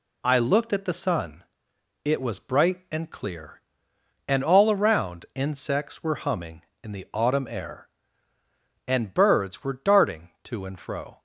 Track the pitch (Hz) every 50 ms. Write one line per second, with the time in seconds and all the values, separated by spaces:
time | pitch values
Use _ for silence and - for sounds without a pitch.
0 | _ _ _ _ - 123 127 127 120 123 175 226 220 - 208 190 196 - 156 -
1 | - 190 175 139 92 78 73 82 _ _ _ _ _ _ _ _ _ _ _ _
2 | _ 147 151 - 131 120 98 - _ - 127 135 165 180 185 185 _ _ - 156
3 | 165 - - - - 101 87 80 78 - - - _ _ _ _ _ _ _ _
4 | _ _ _ _ _ - 139 131 131 151 180 196 214 220 208 190 202 214 220 156
5 | 104 90 87 85 - _ _ 131 135 156 151 - - - 139 143 147 - - -
6 | - 160 151 - - 147 120 92 87 82 82 82 _ _ _ _ - 110 101 98
7 | 92 _ - 107 113 123 131 139 135 - 117 98 82 78 73 - - _ _ _
8 | _ _ _ _ _ _ _ _ _ _ _ _ _ _ _ _ _ - 131 123
9 | 117 95 92 180 196 214 170 113 98 95 - - - 135 135 127 _ 196 202 202
10 | 160 107 85 80 85 - _ _ _ - 120 104 95 95 95 - - - 104 87
11 | 80 80 - _